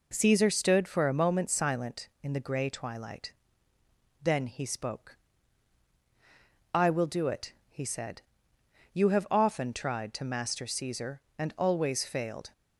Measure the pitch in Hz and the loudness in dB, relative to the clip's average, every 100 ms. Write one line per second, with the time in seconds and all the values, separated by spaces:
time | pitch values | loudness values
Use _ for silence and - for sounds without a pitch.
0 | _ - 214 208 214 - - 185 185 180 | _ 2 6 6 6 4 4 4 4 0
1 | 143 139 170 185 170 - 151 127 120 - | 2 4 2 2 0 0 0 -2 -4 -10
2 | - _ 143 139 131 131 135 - 123 117 | -16 _ -6 -4 -2 -2 -2 -6 -10 -8
3 | 110 107 - _ _ _ _ _ _ _ | -10 -12 -14 _ _ _ _ _ _ _
4 | _ _ 156 147 123 - 135 - 127 110 | _ _ 0 0 0 -6 -6 -4 -6 -6
5 | - - _ _ _ _ _ _ _ _ | -12 -20 _ _ _ _ _ _ _ _
6 | _ _ _ - _ _ _ 170 175 165 | _ _ _ -20 _ _ _ 4 4 4
7 | 165 175 151 107 - _ _ - 135 - | 0 0 -2 -2 -10 _ _ -8 -6 -6
8 | 117 - _ _ _ _ _ _ _ 175 | -8 -12 _ _ _ _ _ _ _ 2
9 | 196 202 190 208 214 - 127 117 139 120 | 4 4 4 4 4 2 -6 -4 -4 -4
10 | 107 - 131 123 120 - 120 - 131 120 | -6 -6 -4 -4 -4 -6 -6 -6 -6 -6
11 | 120 139 _ - 156 - 185 175 147 131 | -8 -10 _ -6 -6 0 0 2 0 0
12 | - 135 113 107 - _ _ | -4 -4 -6 -8 -14 _ _